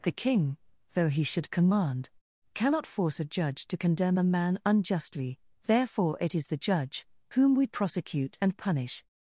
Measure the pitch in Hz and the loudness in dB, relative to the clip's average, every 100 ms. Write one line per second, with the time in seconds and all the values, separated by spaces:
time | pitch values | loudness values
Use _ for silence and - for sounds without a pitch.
0 | - - 254 240 143 139 - _ _ - | -4 -2 0 2 0 -4 -14 _ _ 0
1 | 165 143 151 - 143 - 180 208 160 127 | 2 2 0 -2 -2 2 2 2 0 -4
2 | 127 - _ _ _ - 247 311 302 - | -8 -16 _ _ _ -2 0 0 -2 -2
3 | 170 - 151 - 151 139 - 175 175 165 | 0 0 -4 -2 -2 -4 -6 -2 0 2
4 | 185 185 180 180 175 180 208 214 185 180 | 2 2 2 2 0 0 2 0 2 -2
5 | - 143 131 131 - _ - 226 254 - | -2 -4 -6 -8 -18 _ 0 2 2 0
6 | 170 151 170 170 - 147 - 180 135 - | -2 0 -2 -2 -4 -4 0 0 -2 -8
7 | - - _ 254 277 269 277 - 196 185 | -12 -20 _ 2 4 4 2 0 0 0
8 | - 147 135 - 190 185 202 147 127 - | -2 -2 -4 0 0 0 -2 -2 -2 -8
9 | _ _ | _ _